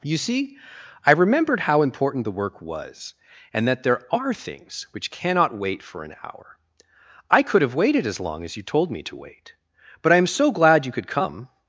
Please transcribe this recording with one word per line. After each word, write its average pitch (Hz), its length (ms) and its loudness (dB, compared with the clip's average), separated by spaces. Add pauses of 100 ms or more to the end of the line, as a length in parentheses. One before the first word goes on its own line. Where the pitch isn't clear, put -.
"You 151 140 -2
see, 262 400 -4 (480)
I 143 60 8
remembered 214 500 4
how 151 200 2
important 135 440 -2
the 107 80 -4
work 98 300 -6
was 78 520 -12 (380)
and 113 160 0
that 127 160 -2
there 123 300 0
are 254 200 -2
things - 580 -12
which - 200 -10
cannot 175 420 0
wait 98 280 -6
for 80 220 -14
an 78 200 -14
hour. - 340 -18 (720)
I 240 120 6
could 208 200 2
have 123 120 0
waited 214 320 0
as 98 140 -6
long 82 240 -6
as 85 120 -10
you 104 60 -12
told 160 280 -2
me 85 140 -8
to - 120 -14
wait. - 380 -20 (480)
But 160 100 4
I 175 40 8
am 180 100 6
so 277 240 2
glad 160 360 4
you 123 60 -6
could 107 160 -6
come!" 135 420 -6 (180)